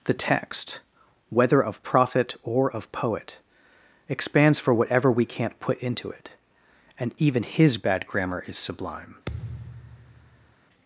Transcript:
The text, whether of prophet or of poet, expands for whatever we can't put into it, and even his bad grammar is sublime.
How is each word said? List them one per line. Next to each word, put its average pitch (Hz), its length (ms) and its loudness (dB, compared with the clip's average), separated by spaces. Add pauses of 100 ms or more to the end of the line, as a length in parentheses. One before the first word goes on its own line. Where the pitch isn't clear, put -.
The 131 80 0
text, - 640 -4 (500)
whether 127 320 4
of 104 220 -6
prophet 127 600 2
or 131 280 0
of 110 200 -10
poet, - 480 -6 (680)
expands 147 500 2
for 131 140 2
whatever 120 380 4
we 117 140 2
can't - 340 -6
put - 200 -4
into 123 300 -6
it, - 220 -16 (680)
and 113 180 -4
even 127 260 2
his 147 340 4
bad 95 300 -2
grammar 92 400 -2
is 95 100 -4
sublime. 87 580 -8 (1700)